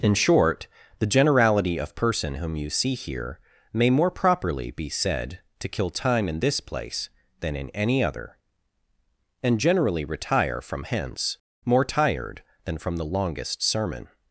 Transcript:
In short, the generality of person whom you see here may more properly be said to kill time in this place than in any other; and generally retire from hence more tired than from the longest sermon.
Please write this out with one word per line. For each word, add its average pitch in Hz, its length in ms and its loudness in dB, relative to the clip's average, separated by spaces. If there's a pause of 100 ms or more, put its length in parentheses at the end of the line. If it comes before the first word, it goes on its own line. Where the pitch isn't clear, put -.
In 104 140 4
short, 98 520 4 (300)
the - 80 0
generality 110 720 4
of 73 160 -6
person 107 420 -2
whom 80 200 -4
you 73 140 -4
see 127 260 -2
here 64 440 -8 (340)
may 117 160 4
more 147 200 4
properly 80 600 0
be 76 180 -6
said 71 520 -4 (180)
to - 80 -8
kill 92 220 -2
time 117 400 0
in 80 100 -4
this 139 220 -2
place - 480 -8 (320)
than 78 160 -4
in 67 140 -6
any 120 300 0
other; 65 360 -4 (1040)
and 120 160 2
generally 120 460 2
retire 76 560 -2
from - 240 -8
hence - 560 -6 (260)
more 123 180 4
tired 76 600 -2 (220)
than 85 120 -4
from 87 200 -4
the 80 80 -2
longest 85 580 -4
sermon. 82 440 -4 (240)